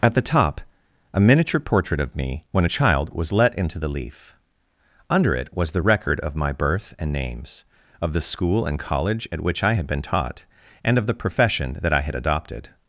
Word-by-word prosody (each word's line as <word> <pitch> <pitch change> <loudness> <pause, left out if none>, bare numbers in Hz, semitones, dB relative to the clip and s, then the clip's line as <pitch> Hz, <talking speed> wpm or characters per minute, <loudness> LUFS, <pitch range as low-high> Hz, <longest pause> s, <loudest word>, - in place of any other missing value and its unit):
At - - +5
the - - +5
top, - - +2 0.5
a 95 - 0
miniature 150 +10 +6
portrait 95 - 0
of 70 -4 -4
me, 70 +3 -5
when 95 -3 +3
a - - +3
child, 70 -2 +2
was 85 +2 -3
let 115 +4 +5
into 90 -3 -3
the 80 -1 -4
leaf. 70 -3 -10 0.7
Under - - +3
it, 60 +1 -5
was 85 -3 -2
the - - -1
record - - +2
of 75 - -6
my 75 -2 -1
birth 75 +9 -2
and 75 -3 -3
names, 65 -4 -7 0.4
of 85 -2 -3
the 85 - 0
School 90 +7 0
and 75 - -2
College 110 +8 -2
at - - -6
which 90 +1 -2
I 105 +3 +4
had 110 -7 -1
been 70 -1 -3
taught, - - -3 0.4
and 120 +2 +3
of 115 -3 +1
the 120 - +1
profession 65 - 0
that 85 -2 +1
I 70 - +4
had 75 +1 -6
adopted. 75 -1 -3
80 Hz, 210 wpm, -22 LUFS, 70-100 Hz, 0.7 s, miniature